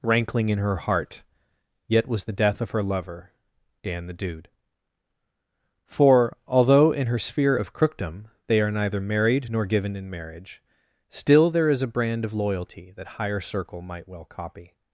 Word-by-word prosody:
Rankling 115 -1 +1
in 105 - 0
her 100 -1 -1
heart 80 - -3 0.6
yet 115 0 +2
was 115 -6 -4
the 110 - -8
death 105 +2 +1
of 120 - -4
her 110 -2 -1
lover, 95 -3 -6 0.5
Dan 85 0 -7
the 90 - -10
Dude. 85 -3 -9 1.4
For, 130 -4 +4
although 135 +4 +6
in 140 -4 -3
her 120 0 -1
sphere 140 +4 +1
of - - -5
crookdom 105 - -3 0.2
they 110 -1 +3
are 105 0 0
neither 105 -1 -2
married 110 +5 0
nor 110 -1 -2
given 100 0 -2
in 95 -1 -10
marriage, 85 0 -13 0.5
still 155 +4 +5
there 165 -2 +2
is 140 -3 +1
a 130 - -1
brand 115 -1 -3
of 110 - -8
loyalty 95 -3 -5
that - - -13
higher 105 -2 -5
circle 90 -2 -8
might 90 0 -13
well 90 -3 -16
copy. 85 +1 -14
105 Hz, 170 wpm, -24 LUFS, 95-120 Hz, 1.4 s, although